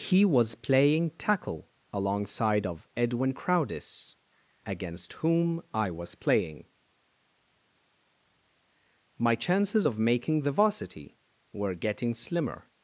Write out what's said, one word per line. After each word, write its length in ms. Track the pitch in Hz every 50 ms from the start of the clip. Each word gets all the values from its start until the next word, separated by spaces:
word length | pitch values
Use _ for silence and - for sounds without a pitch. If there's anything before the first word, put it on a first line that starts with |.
| - -
He 160 | 180 190 208
was 300 | 196 156 123 117 113 -
playing 560 | _ - - 135 131 143 147 151 160 170 160 - -
tackle 480 | - - 208 - - - 85 76 - _ _ _ _ _ -
alongside 720 | 101 98 98 101 104 104 - - - 117 110 107 104 101
of 220 | 95 85 85 - _ _
Edwin 380 | 120 120 117 120 120 131 131 131
Crowdis, 800 | - - - 180 175 147 104 85 76 - - - - - - - _ _ _ _ _ _ _ _ _ _
against 480 | 110 98 90 95 87 85 85 - - - -
whom 400 | - 165 165 170 170 170 165 165 - _ -
I 160 | 110 107 95
was 240 | 85 82 85 - -
playing. 500 | _ - 139 131 110 92 80 78 65 - _ _ _ _ _ _ _ _ _ _ _ _ _ _ _ _ _ _ _ _ _ _ _ _ _ _ _ _ _ _ _ _ _ _ _ _ _ _ _ _ _ _ _ _ _ _ _ _ _ _ -
My 160 | 120 117 117
chances 540 | - - - 180 202 202 196 - 220 190
of 120 | 143 110 107
making 440 | 110 113 123 123 - - 156 156
the 100 | 135 143
Varsity 640 | 139 170 214 208 202 - 98 90 - - 71 - _ _ _ _ _ _ _ _ -
were 200 | 104 101 98 92
getting 400 | 85 - 107 107 - 123 117 113
slimmer. 560 | - - - 170 170 151 107 67 - - _ _ _